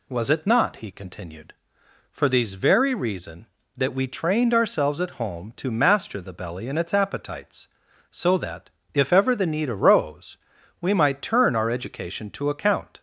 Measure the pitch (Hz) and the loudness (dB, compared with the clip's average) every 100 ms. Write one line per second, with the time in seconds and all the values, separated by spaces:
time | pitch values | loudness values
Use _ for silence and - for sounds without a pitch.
0 | _ 123 113 156 196 240 110 - 104 - | _ -2 2 2 4 4 2 -4 -12 -10
1 | 95 - 87 78 76 - _ _ _ _ | -12 -10 -10 -12 -16 -20 _ _ _ _
2 | _ - 139 123 110 95 135 202 269 240 | _ -2 2 2 0 0 4 4 2 0
3 | 120 95 85 82 - _ _ - 131 127 | -2 -4 -8 -14 -18 _ _ -4 -2 -2
4 | 131 - 165 214 240 233 226 - 143 147 | -4 -2 0 2 2 2 0 0 0 0
5 | 175 - 110 85 101 - 131 113 151 202 | -4 -2 -4 -4 -10 -6 -4 2 4 2
6 | - 101 90 87 87 87 117 151 170 202 | 0 -8 -8 -8 -8 -6 -4 -4 0 0
7 | 196 - - 76 67 - - _ _ _ | 0 -4 -6 -10 -10 -18 -18 _ _ _
8 | _ - 175 185 98 85 _ _ _ 143 | _ -2 0 2 -2 -10 _ _ _ 0
9 | 135 180 214 220 175 156 147 98 147 202 | 4 4 4 0 0 -2 -2 4 6 6
10 | 80 73 - - _ _ _ _ 175 202 | 2 -12 -18 -20 _ _ _ _ 0 4
11 | 143 139 - 233 220 117 113 123 117 - | 2 0 -2 2 2 2 0 -2 -6 -8
12 | 90 - 104 - 143 143 208 151 - - | -8 -6 -10 -4 -4 -4 -4 -6 -8 -20